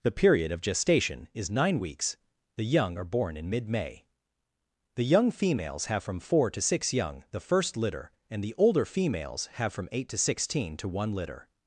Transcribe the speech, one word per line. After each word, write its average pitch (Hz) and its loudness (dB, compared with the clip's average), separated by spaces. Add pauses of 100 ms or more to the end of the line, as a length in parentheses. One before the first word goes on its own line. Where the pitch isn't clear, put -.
The 120 4
period 104 4
of 82 -4
gestation 98 0
is 95 -6
nine 151 2
weeks; 82 -4 (400)
the 113 -2
young 110 2
are 92 -6
born 90 -2
in 82 -6
mid 113 -4
May. 90 -4 (920)
The 123 0
young 202 6
females 87 0
have 107 0
from 92 -6
four 143 4
to 101 -6
six - 0
young 80 -2
the 98 -6
first - 0
litter 104 -4 (180)
and 104 -4
the 104 -6
older 185 4
females 85 -2
have 113 -2
from 95 -6
eight 127 -4
to 107 -6
sixteen 95 -2
to 104 -6
one 101 -2
litter. 82 -6 (180)